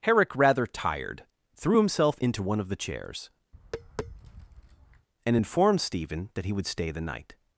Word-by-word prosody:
Herrick 220 - +5
rather 135 -2 +5
tired, - - -5 0.3
threw 200 +9 +2
himself 175 -9 +4
into 120 -5 -1
one 105 +2 -1
of 95 - -8
the 100 - -3
chairs, - - -8 2.0
and 120 0 +4
informed 175 - +4
Stephen 85 +2 -5
that 95 - -6
he 105 - -3
would 100 -3 -4
stay 80 -2 -4
the 80 - -8
night. 75 -7 -9
115 Hz, 150 wpm, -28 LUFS, 95-155 Hz, 2.0 s, Herrick